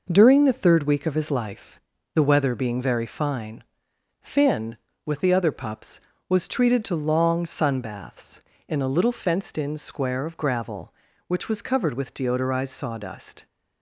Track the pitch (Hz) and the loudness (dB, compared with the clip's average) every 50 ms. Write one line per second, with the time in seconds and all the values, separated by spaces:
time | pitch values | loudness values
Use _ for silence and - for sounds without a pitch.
0 | _ - 165 190 214 254 269 285 294 277 240 - - 180 170 165 143 143 147 143 | _ 2 6 8 8 8 8 6 6 4 2 2 4 4 4 4 4 2 0 0
1 | - 160 135 156 147 - 147 123 110 107 98 - - - - _ _ _ _ _ | 0 -2 -2 -2 -2 -2 -2 -2 -2 -6 -10 -12 -16 -20 -20 _ _ _ _ _
2 | _ _ _ 160 147 135 143 147 131 131 123 110 131 120 120 127 120 131 123 117 | _ _ _ 2 4 4 4 2 2 0 -2 0 -2 -2 -2 -2 0 0 0 -2
3 | 117 - - - 151 147 139 123 110 107 113 131 _ _ _ _ _ _ _ _ | -2 -6 -4 -4 -4 -2 -2 -4 -6 -8 -12 -16 _ _ _ _ _ _ _ _
4 | _ _ _ _ _ - - 285 285 269 160 110 110 113 113 _ _ _ _ _ | _ _ _ _ _ -2 0 2 4 4 2 0 -2 -6 -8 _ _ _ _ _
5 | _ - 147 - - 185 180 190 175 160 123 - 131 110 110 _ - - - - | _ -6 -4 0 2 2 2 2 2 0 -2 -2 -8 -8 -8 _ -12 -18 -18 -18
6 | _ _ _ _ _ _ 185 185 - - - - 247 240 247 240 220 - 180 156 | _ _ _ _ _ _ 0 0 0 -2 0 2 2 4 4 2 0 -2 -4 -2
7 | 147 151 156 160 170 165 165 170 170 - - - 165 143 135 131 120 113 104 101 | 0 0 2 2 2 2 2 0 -2 -6 -2 0 0 0 0 -2 -4 -6 -10 -10
8 | 92 - _ - - - - - _ _ _ _ _ _ - 143 135 131 135 160 | -12 -14 _ -18 -20 -20 -20 -20 _ _ _ _ _ _ -4 -2 -2 0 0 2
9 | 190 240 240 - - 185 165 - - - - 156 143 143 151 151 - - - - | 2 0 0 -2 -2 -2 -2 -2 -4 -6 -6 -6 -4 -4 -6 -8 -10 -12 -6 -4
10 | 135 127 127 131 139 165 165 - - 139 127 120 113 - 107 92 - - _ _ | -2 -2 -2 -2 -4 -6 -6 -2 -2 0 0 0 -4 -6 -8 -10 -10 -14 _ _
11 | _ _ _ _ _ _ 175 175 - - 220 208 - - 254 262 220 151 120 120 | _ _ _ _ _ _ -4 -4 -2 -4 -4 -4 -2 -2 -2 0 0 0 -2 -2
12 | 135 - _ - 131 123 123 127 131 131 131 131 135 135 - - 143 120 117 110 | -6 -6 _ -4 -2 0 0 0 0 -2 -2 -2 -4 -6 -6 -8 -6 -6 -6 -6
13 | 104 92 87 - - - - - - _ _ _ _ _ _ _ | -8 -10 -10 -12 -16 -18 -18 -20 -20 _ _ _ _ _ _ _